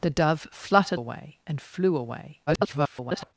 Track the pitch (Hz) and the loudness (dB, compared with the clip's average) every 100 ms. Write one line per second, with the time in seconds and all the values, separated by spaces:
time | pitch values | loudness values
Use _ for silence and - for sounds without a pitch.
0 | 175 139 156 160 - - - 202 - 175 | 0 2 2 2 -4 -16 4 4 4 -4
1 | 117 117 147 - - 147 - - 185 156 | -6 -10 -14 -18 -8 -8 -6 0 2 2
2 | 117 117 - - - 156 - 143 143 - | -2 -10 -12 -8 -2 0 0 0 -2 -2
3 | 123 - - | -6 -6 -6